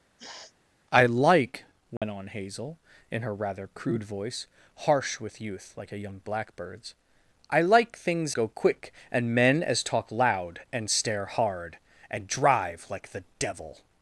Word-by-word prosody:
'I 125 -1 +9
like,' 135 +3 +4 0.3
went 110 -3 -6
on 100 -1 -11
Hazel 105 +9 -10 0.3
in 115 - -3
her 105 -4 -5
rather 100 -2 -6
crude 115 -2 -4
voice, 100 -1 -7 0.3
harsh - - +1
with 105 0 -12
youth 100 -4 -11
like - - -14
a 100 - -9
young 100 -2 -12
blackbird's 110 +1 -8 0.6
'I 155 - +5
like 230 +6 +5
things 165 -5 -2
go 115 -4 0
quick - - -1 0.2
and 120 -1 0
men 130 +6 +6
as - - +1
talk 115 -6 -2
loud 95 -7 0
and 110 -5 -4
stare 105 -4 +2
hard 85 -5 -3 0.3
and 95 - -7
drive - - +2
like - - -11
the - - -10
devil!' - - -6
110 Hz, 150 wpm, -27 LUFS, 100-125 Hz, 0.6 s, I